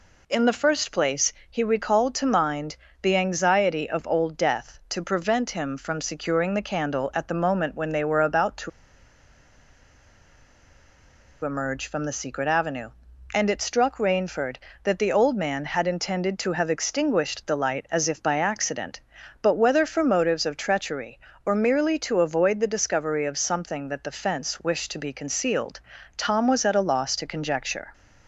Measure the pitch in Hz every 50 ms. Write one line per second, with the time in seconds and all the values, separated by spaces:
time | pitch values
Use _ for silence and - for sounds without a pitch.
0 | _ - _ _ _ _ - 233 233 240 226 - - 294 302 285 - - - 180
1 | 151 139 139 143 - - - - - - - 233 233 214 226 214 - - 214 214
2 | 240 262 254 - 277 262 226 175 156 151 147 147 147 151 - - - - - _
3 | - 190 190 185 185 185 180 165 185 180 185 202 202 185 160 156 151 - - 165
4 | - - - 165 165 160 156 - 170 147 123 117 - - - - - - - 185
5 | 175 - 190 180 170 208 226 247 247 - - 185 147 139 135 135 - - 160 156
6 | - - 156 151 - 170 165 165 170 185 196 208 208 - 202 170 151 143 143 135
7 | 131 - - 165 160 - 170 170 170 180 196 185 165 143 - - 160 156 156 151
8 | 151 151 156 151 156 151 156 160 180 208 - - - 165 - - - _ - -
9 | - - _ _ _ - - _ _ _ _ - - _ - _ _ _ _ -
10 | _ - _ _ - _ - - - _ _ _ _ - - - - - _ _
11 | _ - _ - - - - - 156 143 139 139 135 135 135 131 - - - 151
12 | 151 147 139 - - 135 120 - 135 151 160 165 160 160 139 123 113 113 - -
13 | - - - - - - - 208 214 202 202 - - - - 240 240 269 - -
14 | 220 190 185 185 185 175 - - 139 127 131 - - - - - - 202 196 -
15 | 214 190 135 202 226 285 262 202 170 147 139 139 147 147 - 175 175 180 175 175
16 | - - 185 185 180 190 190 - - 190 165 160 170 160 160 - - - - 277
17 | 302 302 233 170 151 - - - _ - 156 143 139 131 131 139 - - 165 165
18 | 156 165 156 - - 151 147 147 165 196 214 - - - 156 127 98 80 - -
19 | _ _ _ - - - - _ - 214 170 190 226 247 262 311 311 294 - 320
20 | 320 269 196 175 165 170 165 156 - 160 147 - - - 196 196 - - 156 139
21 | 117 117 - _ - - - - _ 208 202 208 214 240 262 294 302 311 320 302
22 | - - 240 180 170 156 156 165 175 190 214 208 226 214 220 208 - - 185 160
23 | 147 156 156 151 147 143 143 - - - 180 175 170 - 160 143 139 135 143 139
24 | - 147 - - - 196 175 139 139 - - - - 165 165 - - - - 156
25 | 147 143 135 - 147 143 - - - 262 214 143 113 - - - _ - - -
26 | - - _ - - - 214 220 233 247 262 247 - 208 196 202 196 175 135 131
27 | 135 - - - 165 - - 156 156 151 143 127 - - - - - - - _
28 | - _ - - -